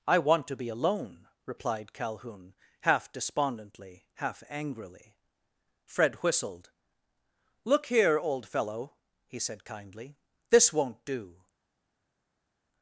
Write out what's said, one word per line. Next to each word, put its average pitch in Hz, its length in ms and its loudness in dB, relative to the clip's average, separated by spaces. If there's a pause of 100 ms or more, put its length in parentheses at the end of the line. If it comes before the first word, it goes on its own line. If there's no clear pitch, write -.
I 170 100 6
want 151 300 4
to 135 80 -6
be 120 120 -6
alone," 117 600 -2 (160)
replied 110 480 -6
Calhoun, 107 600 -10 (260)
half 147 300 2
despondently, 107 1040 -4
half 127 340 -6
angrily. 110 680 -10 (680)
Fred 151 380 2
whistled. 110 480 -2 (960)
"Look 285 220 2
here, 196 300 4
old 143 300 -4
fellow," 117 480 -4 (320)
he 127 100 -12
said, 110 260 -8
kindly, 107 540 -14 (340)
"this 233 220 8
won't 139 320 0
do. 95 380 -8 (1400)